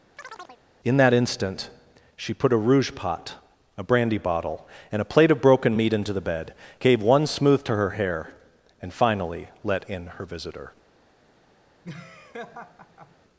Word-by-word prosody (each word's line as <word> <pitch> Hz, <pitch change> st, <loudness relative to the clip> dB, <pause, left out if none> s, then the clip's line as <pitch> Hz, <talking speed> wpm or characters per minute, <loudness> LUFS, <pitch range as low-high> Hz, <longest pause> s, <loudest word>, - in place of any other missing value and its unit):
In 125 Hz, +3 st, +1 dB
that 130 Hz, -2 st, +6 dB
instant 110 Hz, -6 st, -1 dB, 0.5 s
she -, -, -7 dB
put 135 Hz, -3 st, 0 dB
a -, -, +5 dB
rouge 125 Hz, +4 st, +2 dB
pot, -, -, -7 dB, 0.4 s
a 100 Hz, -, -9 dB
brandy 115 Hz, +1 st, +1 dB
bottle, 85 Hz, -4 st, -5 dB, 0.2 s
and 105 Hz, -, -3 dB
a -, -, -3 dB
plate 160 Hz, +1 st, +5 dB
of 155 Hz, -, +2 dB
broken 130 Hz, -4 st, +4 dB
meat 110 Hz, 0 st, +1 dB
into 105 Hz, -1 st, -2 dB
the 95 Hz, -, -5 dB
bed, 80 Hz, -2 st, -7 dB, 0.3 s
gave 125 Hz, -3 st, +4 dB
one 135 Hz, +8 st, +4 dB
smooth 140 Hz, -1 st, +2 dB
to 120 Hz, -, -2 dB
her 100 Hz, -2 st, -1 dB
hair, 90 Hz, -6 st, -5 dB, 0.5 s
and 90 Hz, -1 st, -13 dB
finally 95 Hz, -9 st, -2 dB
let -, -, -4 dB
in 90 Hz, -3 st, -10 dB
her 90 Hz, -, -13 dB
visitor. -, -, -13 dB
110 Hz, 145 wpm, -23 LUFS, 95-130 Hz, 0.5 s, that